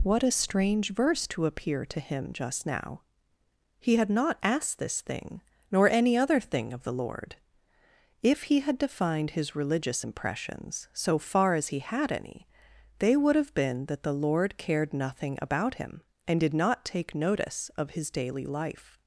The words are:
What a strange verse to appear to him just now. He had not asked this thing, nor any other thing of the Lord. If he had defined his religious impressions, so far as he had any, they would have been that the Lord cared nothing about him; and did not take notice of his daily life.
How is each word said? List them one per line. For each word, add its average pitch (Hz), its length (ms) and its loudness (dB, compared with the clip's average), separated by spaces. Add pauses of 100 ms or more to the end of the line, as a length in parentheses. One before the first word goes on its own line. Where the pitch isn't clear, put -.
What 214 200 2
a 254 80 4
strange 202 580 2
verse 254 380 0
to - 180 -2
appear 151 400 -2
to - 140 -6
him 139 340 -4
just - 320 -6
now. - 360 -6 (800)
He 233 180 4
had 220 120 2
not 247 320 2
asked 247 380 0
this - 220 -4
thing, - 400 -8 (300)
nor 196 160 6
any 240 300 6
other 277 220 4
thing 120 340 -2
of 123 100 -10
the 117 100 -2
Lord. - 420 -4 (880)
If 269 200 4
he 285 180 4
had 277 180 0
defined 160 520 0
his 151 240 -4
religious 147 500 0
impressions, - 920 -8
so - 260 0
far 190 360 2
as 151 140 -2
he 139 120 -4
had 180 320 -4
any, - 340 -10 (540)
they 226 160 6
would 294 180 4
have 294 200 2
been 135 320 0
that 143 180 -6
the 151 80 0
Lord 151 440 0
cared 156 380 -2
nothing 139 480 -4
about 202 320 -2
him; - 280 -10 (260)
and 165 100 2
did 156 160 2
not 180 300 2
take - 300 -6
notice 170 640 -2
of 147 140 -4
his 156 200 -6
daily 131 360 -6
life. 147 500 -8 (100)